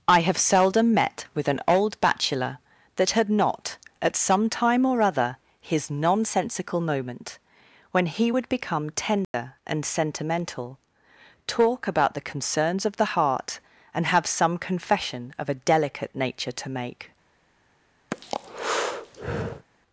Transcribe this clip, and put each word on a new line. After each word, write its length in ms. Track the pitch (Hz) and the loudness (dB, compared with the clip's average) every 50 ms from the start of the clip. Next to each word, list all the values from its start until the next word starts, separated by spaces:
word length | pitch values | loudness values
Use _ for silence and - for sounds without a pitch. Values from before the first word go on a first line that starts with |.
| _ | _
I 140 | - 180 170 | 6 4 6
have 160 | 165 175 185 | 6 4 2
seldom 580 | - - - 202 185 185 190 190 220 233 233 226 | 2 2 4 6 6 6 6 4 4 4 6 4
met 300 | 170 131 - _ - - - _ | 4 2 0 _ -10 -16 -6 _
with 120 | 151 143 | -2 0
an 120 | - 139 - - | 0 -2 0 2
old 340 | - 175 190 208 214 - _ | 4 4 4 4 0 0 _
bachelor 560 | - 165 - - - - 147 131 127 127 135 - _ _ _ _ _ _ _ | 0 0 2 0 -2 -4 -2 -2 -2 -4 -6 -10 _ _ _ _ _ _ _
that 160 | - 185 180 | 0 0 2
had 180 | - 226 220 202 | 2 0 2 2
not, 480 | 214 208 180 127 - - _ - - - - - _ _ | 2 2 4 2 0 -2 _ -12 -12 -12 -20 -20 _ _
at 140 | - 165 - | -2 -2 0
some 340 | - - - 190 196 220 220 | 0 2 2 2 2 2 0
time 340 | - - 240 233 240 247 254 | 0 0 2 2 4 4 2
or 180 | 262 254 240 | 2 2 2
other, 360 | 214 196 156 139 120 120 131 _ _ _ _ _ | 2 2 2 2 0 0 -2 _ _ _ _ _
his 300 | - - 170 151 - - | -4 -2 -2 -2 -2 -2
nonsensical 880 | 147 143 156 165 190 214 220 - - 196 175 - - - 180 - - 175 | -4 0 2 2 2 2 0 0 0 -2 -2 0 -6 -8 -6 -4 -4 -2
moment, 560 | 170 160 147 135 127 127 120 - - - - - _ _ _ _ _ _ _ _ _ _ | 0 0 -2 -2 -2 -6 -10 -12 -14 -16 -16 -18 _ _ _ _ _ _ _ _ _ _
when 160 | - 185 180 | 0 0 0
he 240 | 165 147 - 226 233 | 0 0 0 0 2
would 200 | 233 254 247 _ | 2 0 0 _
become 420 | 262 247 - - 175 151 151 156 | -4 -4 -2 -4 -4 -2 -4 -4
tender 640 | - - - - 214 202 190 _ - 120 120 131 - _ _ | -6 -6 -2 0 0 0 0 _ -4 -6 -6 -8 -18 _ _
and 180 | - 156 156 147 | -4 -4 -4 -4
sentimental, 960 | - - - 156 156 143 - 151 156 165 175 170 - - - 120 123 131 _ _ _ _ _ _ _ _ _ - - _ _ _ - | -2 -2 -2 -2 -2 -2 -6 -4 -4 -2 -4 -4 -6 -8 -10 -10 -10 -12 _ _ _ _ _ _ _ _ _ -20 -20 _ _ _ -6
talk 400 | - - 233 226 247 247 - 202 | 2 4 4 4 2 0 -4 -2
about 260 | 165 160 143 - - | 2 4 2 2 2
the 60 | 147 | -4
concerns 640 | _ - - 143 - - - 156 156 165 180 196 - | _ -8 -8 -6 -6 -2 0 0 2 2 0 0 -2
of 120 | 214 202 | -4 0
the 200 | - 214 196 - | 0 -2 0 2
heart, 420 | 180 156 139 131 - - - - - _ _ _ _ _ _ | 2 2 2 2 0 -4 -8 -14 -14 _ _ _ _ _ _
and 140 | - 165 165 | -4 -2 0
have 200 | 156 180 175 165 | 2 2 2 2
some 300 | - - - 180 165 175 | 0 0 0 0 0 0
confession 760 | 175 - - 185 175 - - 208 196 - - - 123 120 127 - | -4 -4 -4 -4 -4 0 0 0 0 0 -8 -8 -10 -12 -10 -10
of 120 | - 147 143 | -8 -4 -4
a 60 | 139 | -6
delicate 600 | 131 _ - 160 160 151 139 - - - - _ | -2 _ 2 4 4 2 0 -4 -8 -10 -8 _
nature 380 | 131 131 127 - - - 127 | -2 -2 -2 -2 -6 -8 -8
to 160 | 123 - - 135 | -8 -8 -8 -8
make. 420 | 131 127 123 123 - _ - - _ _ _ _ _ _ _ _ _ _ _ _ _ _ _ _ _ _ _ _ - - - - - - - - - - - - - - - - - - - - - - - - 50 50 50 50 50 - _ _ _ _ _ _ | -6 -6 -8 -8 -10 _ -20 -20 _ _ _ _ _ _ _ _ _ _ _ _ _ _ _ _ _ _ _ _ -12 -12 -8 -8 -8 -8 -8 -12 -12 -8 -6 -4 -2 -2 -4 -4 -8 -10 -14 -18 -18 -12 -8 -6 -4 -4 -6 -6 -8 -12 _ _ _ _ _ _